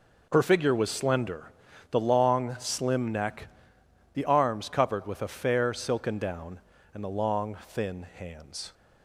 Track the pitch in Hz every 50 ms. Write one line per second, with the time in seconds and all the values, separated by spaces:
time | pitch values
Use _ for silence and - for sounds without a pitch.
0 | _ _ _ _ _ _ - 156 151 - 190 180 147 143 131 113 110 - - -
1 | - 135 131 127 120 101 87 78 - - - _ - - - - - _ - 120
2 | 110 117 123 123 127 127 127 127 127 120 120 117 - - - - 131 127 127 127
3 | 123 113 110 104 104 107 - - - - - - - _ _ _ _ _ _ _
4 | _ _ _ 143 135 - 143 147 139 123 113 107 101 - - 143 131 - 110 98
5 | 95 104 98 - 107 98 - - - 131 120 123 120 123 113 - - - 123 113
6 | - 120 107 104 104 95 87 85 82 87 90 90 _ _ _ _ _ _ _ 107
7 | 104 95 98 104 107 107 107 104 104 107 104 92 - - - 123 107 95 92 90
8 | 87 87 - - 95 85 82 76 73 67 - - - - _ _ _ _ _ _